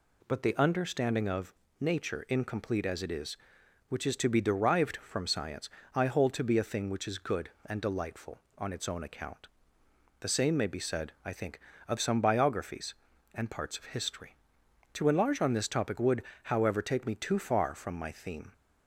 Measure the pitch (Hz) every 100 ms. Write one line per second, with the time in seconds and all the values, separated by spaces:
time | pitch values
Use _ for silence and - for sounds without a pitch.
0 | _ _ - 127 120 - 147 175 175 -
1 | 120 113 104 92 92 _ _ _ 147 165
2 | - - - 127 120 110 - 110 95 90
3 | 90 80 76 - - - _ _ _ 127
4 | 143 123 131 113 107 98 113 175 143 -
5 | - 95 87 - 78 73 - - - 131
6 | 127 143 131 - 120 113 104 110 98 98
7 | - 95 - 90 82 _ - 104 104 95
8 | 82 - - - _ - 98 87 - 87
9 | 76 - 76 - - _ _ _ _ _
10 | _ _ 98 - 135 160 101 90 - 82
11 | 78 - 90 - 95 - - - - 113
12 | - 117 107 113 143 104 - - - -
13 | _ _ _ - 113 - 76 - - 123
14 | - - - _ _ _ _ _ _ -
15 | 147 156 240 285 143 113 - 127 104 101
16 | 123 123 - - - 117 110 104 - 127
17 | 117 107 - 196 - 113 71 - - 87
18 | 80 - - 78 - _ _ _